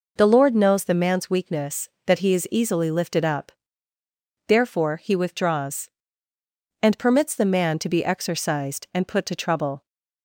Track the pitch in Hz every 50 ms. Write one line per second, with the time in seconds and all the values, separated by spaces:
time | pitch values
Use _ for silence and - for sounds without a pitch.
0 | _ _ _ - 208 208 220 247 277 285 233 220 202 196 196 196 - - 175 175
1 | 175 180 185 185 - - 185 185 180 _ 180 151 143 143 - - - _ _ _
2 | _ - 180 175 185 196 185 180 - - - 220 233 - 196 170 165 160 156 170
3 | 170 - - 170 160 160 147 139 - - _ _ _ _ _ _ _ _ _ _
4 | _ _ _ _ _ _ _ _ _ - 208 226 247 240 - 175 160 151 151 160
5 | _ - 196 175 175 175 _ - 190 170 160 147 139 139 - - - _ _ _
6 | _ _ _ _ _ _ _ _ _ _ _ _ _ _ _ _ - 220 202 -
7 | - 247 247 277 311 - - - 214 196 185 185 180 160 156 160 - 170 175 170
8 | - 160 185 - - - 170 - - - 151 143 139 139 143 - - _ - 180
9 | 185 - - 202 - - 180 - - - 165 160 156 139 139 139 _ _ _ _
10 | _ _ _ _